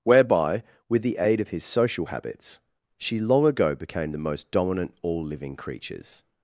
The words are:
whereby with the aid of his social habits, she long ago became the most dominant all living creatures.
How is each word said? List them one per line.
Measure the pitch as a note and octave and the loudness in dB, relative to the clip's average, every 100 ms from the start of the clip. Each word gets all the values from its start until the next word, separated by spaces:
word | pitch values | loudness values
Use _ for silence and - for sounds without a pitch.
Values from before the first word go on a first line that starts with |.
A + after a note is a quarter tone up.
whereby | A2+ B2+ A#2+ F#2 D2+ G#2 - _ _ | 8 6 6 4 2 -2 -8 _ _
with | A#2 | 0
the | A#2+ G#2 | 0 0
aid | G2+ A2 | 2 2
of | G2+ | 0
his | E2+ | -6
social | - A#2+ A#2 - D#2+ | -2 0 0 0 -6
habits, | A#1+ A#1 - - - _ _ _ _ | -8 -10 -12 -14 -14 _ _ _ _
she | - A2+ | -6 -4
long | A2 C3+ D3+ | 2 4 4
ago | C3+ E2 C#2+ | 4 0 0
became | D#2+ F2 D#2 | -6 -6 -6
the | D2+ | -4
most | D#2 D2 - | -4 -6 -2
dominant | G2 F#2 F#2 F2 _ | -2 0 -2 -6 _
all | F2 E2+ | -6 -4
living | D#2 D2+ C#2 C#2 | -6 -8 -10 -12
creatures. | - A#1 - G1+ G1+ - _ _ | -12 -12 -12 -14 -16 -20 _ _